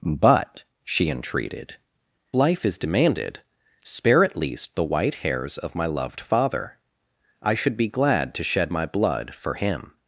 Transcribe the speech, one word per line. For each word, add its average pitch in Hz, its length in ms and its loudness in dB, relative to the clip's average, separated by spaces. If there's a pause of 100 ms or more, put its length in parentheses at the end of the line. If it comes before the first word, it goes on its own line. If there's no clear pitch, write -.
But," 85 600 4 (200)
she - 260 0
entreated, - 640 -6 (580)
"life 147 300 2
is 95 140 2
demanded, 85 640 0 (420)
spare 135 420 4
at - 120 -2
least 71 400 -4
the 87 80 0
white 76 320 0
hairs 65 420 -2
of - 180 -8
my 82 100 0
loved 71 340 -4
father. - 580 -2 (640)
I 110 120 0
should 113 220 0
be 113 120 2
glad 110 480 0
to 85 80 -2
shed 85 280 0
my 82 160 0
blood 80 480 -2
for - 220 -6
him." 95 380 -4 (140)